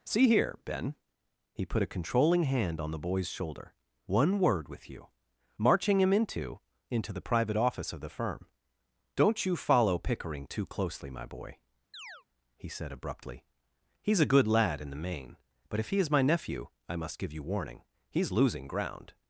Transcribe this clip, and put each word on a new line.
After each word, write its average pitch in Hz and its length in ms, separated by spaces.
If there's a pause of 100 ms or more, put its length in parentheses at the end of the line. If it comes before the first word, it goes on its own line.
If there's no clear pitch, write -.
See 247 220
here, 175 380
Ben," 76 300 (580)
he 98 120
put 104 180
a - 120
controlling 151 480
hand 113 360
on 78 120
the 80 160
boy's 92 220
shoulder, - 440 (340)
"one 143 320
word 101 280
with 73 220
you," - 200 (480)
marching 190 440
him 190 100
into 131 480 (300)
into 113 240
the 87 140
private 110 300
office 113 360
of 76 80
the 76 80
firm. - 380 (680)
"Don't 202 300
you 185 120
follow 113 420
Pickering 76 480
too - 180
closely, 87 440
my 60 160
boy," 58 340 (960)
he - 120
said 76 240
abruptly; 67 520 (580)
"he's 208 180
a 123 120
good 131 140
lad 107 340
in 71 120
the 73 100
main, 76 360 (300)
but 107 120
if - 100
he 196 80
is 156 140
my 143 100
nephew, 131 460 (200)
I 90 80
must 80 220
give 80 140
you 76 100
warning. 76 400 (300)
He's 175 200
losing 90 360
ground." 71 480 (140)